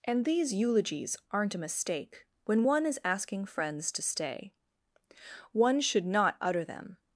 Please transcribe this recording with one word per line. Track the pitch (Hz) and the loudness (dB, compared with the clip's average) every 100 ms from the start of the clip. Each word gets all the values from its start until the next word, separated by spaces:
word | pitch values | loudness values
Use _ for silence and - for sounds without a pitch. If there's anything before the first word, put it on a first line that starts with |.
And | - 240 | 0 0
these | 262 339 294 | 2 0 0
eulogies | 196 240 226 208 151 120 - _ | 0 4 2 2 -6 -6 -8 _
aren't | 202 208 | -2 0
a | 180 | -2
mistake | 156 - - 156 - - _ _ | -4 -4 -2 -4 -6 -18 _ _
when | - 220 | 2 4
one | 247 294 311 | 4 4 2
is | 269 | 0
asking | 180 196 - 196 196 | -2 -2 -2 -6 -6
friends | - 156 151 156 | -4 -4 -4 -6
to | - | -4
stay. | - - 151 - 196 _ _ _ _ _ _ - - - - | -6 -4 -6 -6 -12 _ _ _ _ _ _ -20 -18 -18 -6
One | 220 240 277 | 2 4 4
should | 277 208 | 2 0
not | 180 202 196 - | 2 2 2 2
utter | 180 175 | -2 -2
them. | 160 - - 185 _ | -4 -10 -14 -18 _